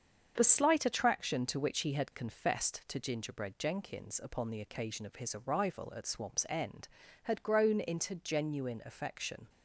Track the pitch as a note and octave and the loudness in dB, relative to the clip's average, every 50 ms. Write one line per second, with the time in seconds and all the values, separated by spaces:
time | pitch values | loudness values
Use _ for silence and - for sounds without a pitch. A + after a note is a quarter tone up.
0 | _ _ _ _ _ _ _ - A#3 - - - C#4 D#4 E4 D4+ - B3 - - | _ _ _ _ _ _ _ 4 6 6 6 6 6 6 6 6 4 2 2 6
1 | - A#3+ - - - - D#3 B2+ B2 - - C#3+ C#3 C#3+ - - - D#3 C#3 D3 | 4 4 4 4 -2 0 0 2 0 0 0 0 0 0 0 0 -2 0 0 0
2 | C3 - _ - A#2+ A2+ - - - - - A#2 - - - - - - - C#3 | -2 -2 _ -6 -6 -6 -6 -2 0 0 0 2 -2 -4 -4 -6 -12 -6 -6 -4
3 | - C#3 B2 A2+ G#2 - F#2+ - G#2+ G2 F#2+ _ - D3+ F3 G3 F#3+ - - G2 | -2 -2 -4 -4 -4 -8 -6 -6 -6 -6 -4 _ -2 -2 -2 -2 -6 -8 -10 -10
4 | G2 G2+ - - - - - - A#2 A2+ A2+ G#2+ G#2 _ - - A#2 A2 - - | -8 -8 -8 -8 -8 -6 -4 -4 -4 -2 -4 -6 -8 _ -6 -4 -4 -4 -4 -6
5 | G#2+ G2+ - - B2 A2+ - G#2+ A#2+ C3+ C#3+ F3+ G3+ F#3 - - - - - A#2 | -8 -10 -8 -8 -8 -6 -6 -6 -2 0 0 2 2 0 -2 -6 -10 -8 -10 -8
6 | - - - - A2 F#2+ - - - - - E3 C3+ G2 - - - - - - | -6 -6 -6 -6 -6 -4 -2 -2 -2 0 -2 -2 -2 -4 -6 -12 -16 -18 -20 -20
7 | - - - - _ - A3+ - _ - G#3+ G#3+ A3 A3 G#3+ G#3+ - - E3+ E3+ | -20 -20 -20 -10 _ -2 -2 -2 _ 4 6 6 8 6 6 4 2 0 -2 -2
8 | - - G3+ E3+ _ - D#3+ D3 D3+ D#3 D3 C#3+ C3 B2 A#2 A2 - C3+ - - | -2 -4 -6 -8 _ 0 0 2 2 2 0 0 -2 -2 -4 -4 -8 -12 -8 -6
9 | D3 C#3 - - - - - - - - _ _ | -6 -6 -6 -6 -8 -8 -8 -10 -14 -18 _ _